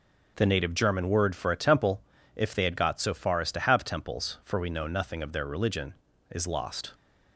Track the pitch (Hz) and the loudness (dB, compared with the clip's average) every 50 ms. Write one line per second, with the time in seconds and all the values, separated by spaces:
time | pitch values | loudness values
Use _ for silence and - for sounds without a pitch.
0 | _ _ _ _ _ _ _ - 107 98 98 95 87 85 85 - 117 104 95 92 | _ _ _ _ _ _ _ 4 4 6 6 4 2 0 0 2 2 2 2 2
1 | 90 92 101 107 104 98 90 - - 90 87 - - 147 156 - - 98 95 - | 0 2 4 4 4 2 0 0 -2 -2 -2 2 4 4 4 6 4 0 0 -2
2 | - _ _ _ _ _ _ - 110 - - - 92 87 85 - 87 82 73 - | -8 _ _ _ _ _ _ -4 -4 -2 0 0 0 0 2 2 0 0 0 -2
3 | - 110 87 - - 95 87 85 82 - - 85 - - 131 - - - - 80 | -4 -4 -4 -2 -2 -2 0 0 -2 -4 -6 -2 2 4 4 2 2 -4 -8 -6
4 | - 78 62 62 - - - - _ - - 95 87 87 82 80 78 78 85 95 | -6 -8 -8 -8 -8 -8 -10 -12 _ -4 -4 -2 -2 -2 -4 -4 -4 -2 -4 -4
5 | 92 - 87 82 78 71 80 80 71 69 71 85 113 113 - - 69 71 - _ | -4 -4 -6 -8 -8 -6 -4 -6 -6 -4 -4 -2 -2 -2 -2 -4 -8 -8 -12 _
6 | _ _ _ _ _ _ - 92 87 87 82 69 62 - - - - - - _ | _ _ _ _ _ _ -8 -6 -6 -4 -4 -4 -6 -6 -10 -12 -14 -14 -18 _
7 | _ _ _ _ _ _ _ | _ _ _ _ _ _ _